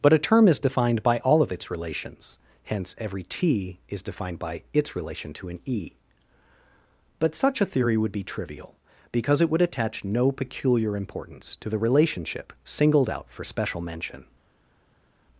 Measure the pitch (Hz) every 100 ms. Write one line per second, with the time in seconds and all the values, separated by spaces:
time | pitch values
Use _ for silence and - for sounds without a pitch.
0 | 143 156 - 226 214 135 127 - 120 113
1 | 120 120 131 160 113 90 - 85 82 80
2 | - - - - _ _ - 104 92 -
3 | 107 95 90 - 180 113 92 90 _ 101
4 | - - 92 85 82 82 _ 151 147 90
5 | 80 80 80 76 90 87 - 117 82 _
6 | _ _ _ _ _ _ _ _ _ _
7 | _ _ 160 - 277 269 196 135 120 110
8 | 107 104 95 - 82 73 - _ _ _
9 | _ 120 123 139 165 160 175 - 110 -
10 | 98 113 131 135 127 - 131 120 110 101
11 | 95 90 87 90 - - 107 104 113 135
12 | 156 - 82 - - - - - 151 147
13 | 113 69 - - - - 104 87 85 82
14 | - - - _ _ _ _ _ _ _
15 | _ _ _